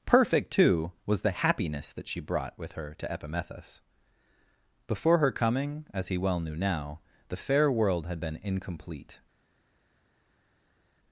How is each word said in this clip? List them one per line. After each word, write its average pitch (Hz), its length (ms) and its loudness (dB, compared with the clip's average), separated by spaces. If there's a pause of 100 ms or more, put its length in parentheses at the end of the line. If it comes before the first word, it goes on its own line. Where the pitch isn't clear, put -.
Perfect, 202 460 4
too, 87 400 4 (140)
was 104 160 0
the 98 100 2
happiness 80 600 -2
that - 140 -10
she - 120 -6
brought 76 380 -4
with 82 160 -8
her 78 220 -8
to - 160 -6
Epimethus. - 720 -8 (1040)
Before 160 320 4
her 143 120 4
coming, 143 640 -2
as 95 160 -2
he 92 80 0
well 90 220 2
knew 78 160 -4
now, 78 460 -2 (280)
the 92 80 -4
fair 143 340 2
world 98 360 2
had 85 120 -4
been 80 180 -2
incomplete. 87 840 -6 (1900)